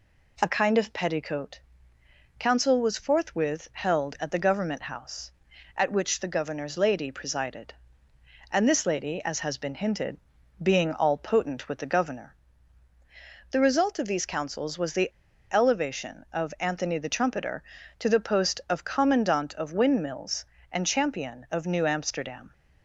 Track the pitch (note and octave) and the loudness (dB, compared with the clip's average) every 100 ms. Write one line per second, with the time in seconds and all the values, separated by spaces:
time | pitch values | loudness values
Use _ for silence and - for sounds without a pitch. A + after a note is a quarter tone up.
0 | _ _ _ - G3 - G#3+ A3 G#3 - | _ _ _ -2 -2 2 4 4 0 -4
1 | F3 D#3+ - D3 C#3 - - - - _ | -2 -2 -4 -6 -6 -16 -20 -20 -20 _
2 | _ - _ _ A#3+ B3 C4+ B3+ A#3 G#3 | _ -20 _ _ 2 2 4 4 4 -2
3 | - D#4 E4 E3 D3+ D#3+ - - F#3+ D#3+ | 2 2 2 -2 -2 -2 -10 -4 2 2
4 | C#3 - D#3+ F3+ F#3+ G3 F3 C#3+ - A#2+ | 0 -6 -4 2 2 2 -2 -4 -8 -10
5 | - - - _ _ - - - F#3+ G3+ | -12 -14 -16 _ _ -20 -12 -2 2 2
6 | F#3 - F#3 E3+ D3+ D3+ D3 D3+ G#3 F#3 | 0 -4 -2 -2 -2 -4 -6 2 2 2
7 | C#3 C3+ C#3+ C#3 C3 A2+ A2+ - - _ | -4 -8 -6 -4 -4 -8 -18 -20 -20 _
8 | _ _ - - - G3 A#3 D#4 F3+ D3+ | _ _ -20 -20 -2 2 4 4 2 -2
9 | C#3+ E3+ E3 D#3+ D3+ C3+ C#3+ C#3 G#3+ G#3 | -4 -4 -4 -4 -4 -4 -6 -4 -4 -2
10 | B2+ B2+ _ _ _ _ F3 F#3 D#3+ - | -4 -6 _ _ _ _ 2 4 2 2
11 | D3+ D3 - A3+ D3 C3 - C#3+ C#3 F3+ | 2 2 2 0 2 -8 -8 -8 0 0
12 | D#3+ B2 - _ _ _ _ _ _ _ | 0 -6 -14 _ _ _ _ _ _ _
13 | _ - - - - C4+ C4+ C4+ G4 - | _ -20 -20 -20 -2 4 4 4 2 0
14 | G#3+ F#3+ - D#3+ D3 - D3+ D#3 E3+ F#3 | -2 -2 -2 -4 -4 -6 -6 -4 -2 0
15 | F#3 _ _ _ _ G3+ B3 G#3+ C#3+ - | -2 _ _ _ _ 4 4 4 -2 -4
16 | - - - E3 D#3+ - F3+ F3+ F3 E3 | -10 -14 -8 -4 -4 -2 -4 -2 -2 -2
17 | D3 - B3+ G#3+ B2 B2+ - - - _ | -2 0 0 0 -6 -8 -12 -20 -20 _
18 | A3 A3+ - G3+ F#3 - - F3+ - - | 2 2 4 2 2 -4 -4 -4 -2 2
19 | C#4 C4 G3 D3 D3 - D3+ F3+ C4 B3+ | 4 4 4 2 0 -6 -6 2 2 2
20 | C#3+ B2+ - - - _ _ F3+ F3+ C4+ | -2 -8 -8 -8 -8 _ _ -4 0 0
21 | D4 G#3 C3 B2 - E3+ E3+ F3 D#3 D3+ | 0 -2 -8 -10 -4 -4 0 2 2 0
22 | D3+ - C3 A#2+ B2+ _ _ _ | -4 -6 -8 -10 -18 _ _ _